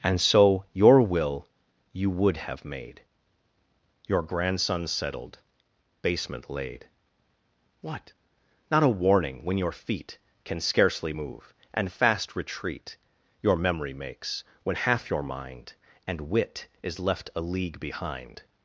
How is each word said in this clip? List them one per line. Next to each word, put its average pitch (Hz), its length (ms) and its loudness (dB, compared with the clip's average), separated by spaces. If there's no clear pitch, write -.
And 92 160 2
so 98 540 6
your 117 280 10
will 80 460 0
you 98 160 -2
would 90 280 2
have - 280 -10
made, 65 360 -12
Your 92 140 2
grandson 87 680 -2
settled; 69 520 -8
basement 82 480 -4
laid. 67 380 -8
What! 156 320 -12
not 156 140 4
a 139 60 6
warning, 90 540 2
when 95 140 0
your 90 140 0
feet - 460 -8
Can 85 140 -6
scarcely 85 540 2
move, 71 420 -8
and 98 180 -2
fast 113 440 0
retreat - 600 -8
Your 101 140 4
memory 82 380 0
makes, 67 500 -10
when 95 120 -2
half - 360 -2
your 78 140 -2
mind 65 500 -10
And 85 240 -6
wit - 380 -2
is 85 180 -6
left 92 360 -2
a 87 60 -4
league 87 380 -4
behind? 69 600 -10